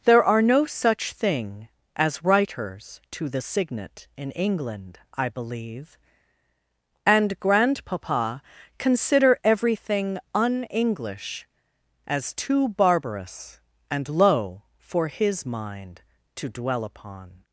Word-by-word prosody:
There 235 0 +8
are 220 - +5
no 255 +6 +5
such 230 -7 0
thing 115 - -3 0.3
as 155 0 0
Writers 125 - 0
to 155 -3 -5
the 130 0 -4
Signet 130 - -5
in 140 0 -8
England, 125 - -4 0.2
I 130 -2 -2
believe; 120 +3 -10 1.1
and 210 -2 +5
grandpapa 195 - +1 0.4
consider 260 +1 +4
everything 210 -3 +1
un 245 +4 +1
English 210 - -4 0.6
as 140 -2 -3
too 275 -1 0
barbarous 150 - 0 0.3
and 140 -2 -3
low 135 - +3 0.2
for 165 -2 -2
his 200 -1 -1
mind 100 -6 -9 0.3
to - - -6
dwell 120 0 -4
upon. 95 -3 -16
155 Hz, 105 wpm, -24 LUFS, -, 1.1 s, There